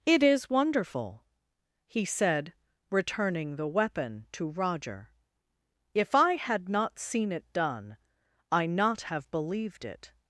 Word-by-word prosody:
"It 320 -1 +7
is 280 -2 +6
wonderful," 195 - 0 0.6
he 220 -3 -2
said, 170 -5 +1 0.4
returning 185 -6 -1
the 155 0 -3
weapon 145 - -1
to 165 - -4
Roger. 155 - -4 0.8
"If 210 +4 +1
I 330 +6 +7
had 215 - -2
not 210 +2 0
seen 220 -5 -2
it 160 - -7
done, 120 - -3 0.6
I 165 0 +4
not 210 +6 +2
have 155 -7 -6
believed 175 - -4
it." 110 -5 -12
180 Hz, 130 wpm, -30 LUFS, 150-220 Hz, 0.8 s, It